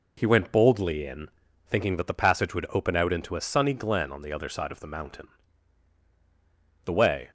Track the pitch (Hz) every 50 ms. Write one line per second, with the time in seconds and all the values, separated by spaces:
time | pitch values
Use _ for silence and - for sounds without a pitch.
0 | _ _ _ - 117 107 117 110 90 - - 110 110 131 120 104 95 85 78 76
1 | 73 69 67 73 76 - _ _ _ _ _ _ _ _ - 107 101 101 92 82
2 | 87 - - - - 95 90 - 87 85 - 87 78 - - 98 - - 87 85
3 | 87 87 87 85 82 - 90 80 - - - 143 139 143 135 120 - 107 107 92
4 | 76 67 69 71 73 73 73 73 76 71 - - 78 71 - - - 76 76 78
5 | 76 69 - - - _ _ _ _ _ _ _ _ _ _ _ _ _ _ _
6 | _ _ _ _ _ _ _ _ _ _ _ _ _ _ _ _ _ - 87 95
7 | 113 92 73 67 62 -